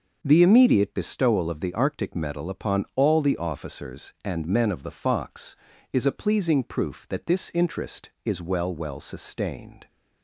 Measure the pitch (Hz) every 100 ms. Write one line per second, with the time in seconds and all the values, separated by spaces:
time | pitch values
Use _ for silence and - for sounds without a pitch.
0 | _ _ - 165 175 233 247 107 104 -
1 | 85 - 127 104 82 80 90 92 143 -
2 | 104 87 78 73 82 95 107 98 - -
3 | 143 160 143 - 82 73 78 - 69 65
4 | - _ - 85 80 110 113 78 73 -
5 | 127 95 64 - - - _ _ _ 131
6 | 127 - 208 214 170 147 - - 78 67
7 | _ 92 - 185 - 170 175 - 67 -
8 | - _ - 90 85 90 90 78 78 67
9 | - 80 - - 95 65 55 55 - _
10 | _ _